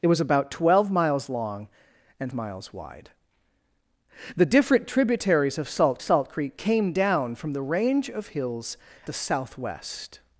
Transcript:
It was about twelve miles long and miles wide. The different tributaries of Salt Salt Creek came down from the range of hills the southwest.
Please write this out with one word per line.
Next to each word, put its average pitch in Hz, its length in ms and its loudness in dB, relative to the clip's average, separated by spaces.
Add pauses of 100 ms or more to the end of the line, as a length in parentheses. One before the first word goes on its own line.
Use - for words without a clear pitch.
It 175 60 2
was 170 140 4
about 139 300 2
twelve 190 400 4
miles 156 380 0
long 107 380 -6 (500)
and 131 160 -8
miles 104 400 -8
wide. 76 360 -16 (1300)
The 170 100 6
different 262 420 4
tributaries 196 680 2
of 143 120 -6
Salt 143 320 2
Salt 151 300 2
Creek 143 280 -6
came 214 340 0
down 151 440 0
from 147 180 -6
the 139 80 -4
range 233 480 0
of 214 180 -8
hills 123 480 -6 (320)
the 147 60 -8
southwest. - 1080 -8 (180)